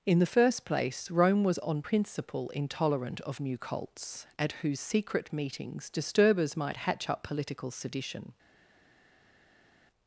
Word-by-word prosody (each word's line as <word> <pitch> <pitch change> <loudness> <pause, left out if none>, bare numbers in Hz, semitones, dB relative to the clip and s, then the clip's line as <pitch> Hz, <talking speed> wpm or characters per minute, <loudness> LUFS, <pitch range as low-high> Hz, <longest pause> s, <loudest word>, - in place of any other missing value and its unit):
In 185 -4 +5
the 175 -1 +5
first 240 0 +5
place 150 +2 -2
Rome 180 +4 +6
was 180 -3 +2
on 150 -2 -2
principle 160 - -2
intolerant 145 -2 -1
of 140 0 -8
new 130 -3 -3
cults, - - -8
at 150 0 0
whose 145 -5 -1
secret 215 -2 -1
meetings 145 -3 -6
disturbers 170 0 +4
might 145 -3 -3
hatch - - -2
up - - -3
political 140 -3 -5
sedition. 135 +1 -7
150 Hz, 130 wpm, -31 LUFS, 140-180 Hz, -, Rome